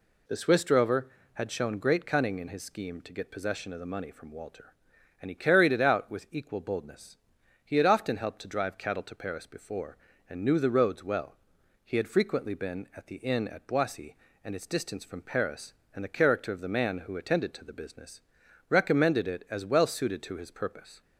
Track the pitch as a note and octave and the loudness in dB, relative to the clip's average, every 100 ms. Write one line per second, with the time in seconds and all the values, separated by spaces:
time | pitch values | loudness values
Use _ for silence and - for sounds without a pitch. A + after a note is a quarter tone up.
0 | _ _ _ - - E3+ - C3+ A#2 C3 | _ _ _ -4 4 4 6 4 6 2
1 | B2+ _ _ - A#2 - A#2+ G#2 B2 E3+ | -2 _ _ -6 -6 -2 -2 0 2 2
2 | - D3 A#2+ F#2 F2 F#2+ - - F#2+ E2+ | 2 0 0 -2 -8 -10 -10 -8 -8 -8
3 | - F#2 F2+ - G2+ G2+ G2+ E2+ F2 G2 | -10 -8 -8 -4 -4 -4 -6 -8 -6 -6
4 | D#2 - D#2 D#2 D2+ - - _ _ _ | -8 -12 -14 -12 -12 -16 -20 _ _ _
5 | _ _ F#2+ - D#3 F#3 E3 B2 C3+ G#2+ | _ _ -12 -2 6 8 8 6 4 4
6 | - G2+ - D3+ - G2+ F2 F#2+ D2 D#2 | 0 -10 -6 -10 -6 -6 -2 -4 -4 -18
7 | - - _ _ _ _ _ D3 D#3+ G#3+ | -20 -20 _ _ _ _ _ 4 6 4
8 | - G#2+ A2 - G2 G#2 F#2+ - G#2+ F#2+ | 2 -2 -4 -6 -6 -2 -2 -2 -4 -4
9 | - - G2 D#2+ - - - G#2 D#2 - | -6 -10 -8 -8 -10 -20 -8 -6 -6 -14
10 | _ _ _ F2+ A2 D#3+ C3+ B2 A2+ F2+ | _ _ _ -2 2 2 4 4 4 2
11 | F2+ G2+ C#2+ _ _ _ _ _ _ A#2 | -4 -4 -4 _ _ _ _ _ _ -2
12 | A2+ F#3+ G3+ C#3 G#2 G2+ F#2+ F2+ - - | 2 2 2 -2 -2 -6 -4 -6 -10 -16
13 | - - B2+ B2 G#2+ - - B2+ C3+ - | -14 -8 -2 0 -2 -8 -2 0 0 -4
14 | D2 _ _ _ G#2+ G2 - E3+ - G2+ | -16 _ _ _ -8 -8 -4 -4 -4 -10
15 | - F2+ - B2+ F#2 D2 - _ _ - | -10 -12 -2 0 0 -4 -16 _ _ -10
16 | G2 - D#3 A#2+ - F#2 F2+ A2 A#2 F#2 | -10 2 4 4 -2 -6 -4 -2 -2 -4
17 | F2 F2+ - E3+ G#2 - E2+ - D#2 - | -6 -10 0 0 0 -8 -16 -14 -14 -16
18 | D#2 - _ _ _ _ _ E3+ F#3 C#3+ | -20 -20 _ _ _ _ _ 2 4 4
19 | D#3+ C#3 F#2 F2+ - G#2 G2 C#3+ E3 - | 6 4 0 -6 -6 -8 2 4 4 2
20 | B2 F2+ - F2 E2+ - G2+ - - - | -2 -2 -6 -10 -10 -6 -6 -6 -20 -20
21 | _ | _